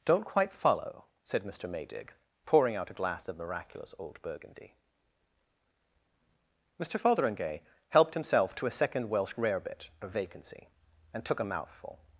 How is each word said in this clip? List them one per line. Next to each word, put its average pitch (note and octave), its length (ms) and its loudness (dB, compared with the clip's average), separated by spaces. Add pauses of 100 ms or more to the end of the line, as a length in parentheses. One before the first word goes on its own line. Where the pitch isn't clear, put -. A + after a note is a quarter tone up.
"Don't F#3 200 4
quite G3 280 0
follow," - 540 0 (180)
said G#2+ 220 -2
Mister G2 220 -8
Maydig D#2 420 -8 (380)
pouring B2+ 280 6
out F#2 140 -4
a G2 60 -14
glass F#2 320 -2
of F2+ 100 -8
miraculous E2+ 640 -8
old E2 240 -12
Burgundy. - 500 -12 (2000)
Mister E3+ 180 -4
Fotheringay A2 640 2 (280)
helped D#3+ 260 6
himself B2 400 2
to - 100 -4
a A#2+ 60 0
second A#2+ 400 0
Welsh G2+ 260 0
rarebit G#2 520 -2 (140)
of F#2+ 60 -10
vacancy, - 600 -8 (440)
and A2+ 100 -6
took - 140 0
a A2+ 60 0
mouthful. - 560 -6 (200)